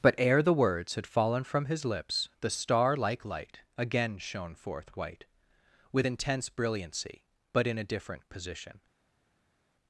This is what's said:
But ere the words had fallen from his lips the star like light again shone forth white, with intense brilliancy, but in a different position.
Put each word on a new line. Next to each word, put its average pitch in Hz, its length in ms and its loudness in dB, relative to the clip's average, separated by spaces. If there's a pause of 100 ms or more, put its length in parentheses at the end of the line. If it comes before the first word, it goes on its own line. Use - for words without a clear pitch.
But 135 160 8
ere 127 240 6
the 170 120 4
words 92 420 2
had 110 100 -4
fallen 120 380 2
from 143 220 -2
his 156 200 -4
lips - 440 -2 (120)
the 113 80 -2
star 127 480 2
like 117 260 -2
light 85 360 -8 (180)
again 117 400 -2
shone 87 380 -8
forth - 400 -10
white, 85 300 -8 (680)
with 131 160 2
intense 131 460 -2
brilliancy, 110 720 -4 (320)
but 120 120 4
in 113 120 -2
a 107 60 -4
different 98 440 -6
position. 87 520 -12 (1080)